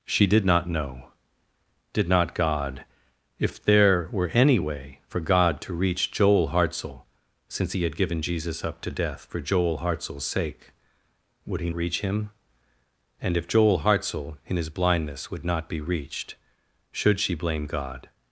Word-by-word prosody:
She 105 Hz, -, +4 dB
did 105 Hz, +1 st, +4 dB
not 85 Hz, -1 st, +3 dB
know. 70 Hz, -6 st, -5 dB, 0.8 s
Did -, -, +1 dB
not 90 Hz, -2 st, +3 dB
God? 70 Hz, -4 st, -1 dB, 0.5 s
If -, -, -2 dB
there 100 Hz, -5 st, +6 dB
were 90 Hz, -4 st, -1 dB
any 125 Hz, -, +6 dB
way 70 Hz, -4 st, -6 dB
for -, -, -3 dB
God 85 Hz, -3 st, +3 dB
to 95 Hz, -, -7 dB
reach 90 Hz, +1 st, 0 dB
Joel 100 Hz, -6 st, +4 dB
Hartzell, 85 Hz, 0 st, -1 dB, 0.4 s
since -, -, -3 dB
he 90 Hz, -, -1 dB
had 85 Hz, -, -2 dB
given 85 Hz, -4 st, -1 dB
Jesus 80 Hz, -1 st, -3 dB
up -, -, -5 dB
to -, -, -5 dB
death -, -, -4 dB
for -, -, -4 dB
Joel 90 Hz, -4 st, +1 dB
Hartzell's 80 Hz, -4 st, -4 dB
sake, -, -, -4 dB, 0.7 s
would -, -, -4 dB
he 85 Hz, -, -2 dB
reach 85 Hz, +1 st, -1 dB
him? 105 Hz, +1 st, -2 dB, 0.9 s
And 85 Hz, -1 st, -1 dB
if 85 Hz, 0 st, -2 dB
Joel 105 Hz, -6 st, +5 dB
Hartzell, 75 Hz, 0 st, 0 dB
in 90 Hz, -, -2 dB
his 80 Hz, -2 st, -2 dB
blindness, 80 Hz, -4 st, -1 dB
would -, -, -8 dB
not 80 Hz, -2 st, -2 dB
be 80 Hz, -5 st, -4 dB
reached, 75 Hz, -3 st, -5 dB, 0.6 s
should 105 Hz, -2 st, +2 dB
she 95 Hz, -4 st, +1 dB
blame 80 Hz, -2 st, -3 dB
God? 70 Hz, -3 st, -6 dB
85 Hz, 160 wpm, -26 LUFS, 80-95 Hz, 0.9 s, there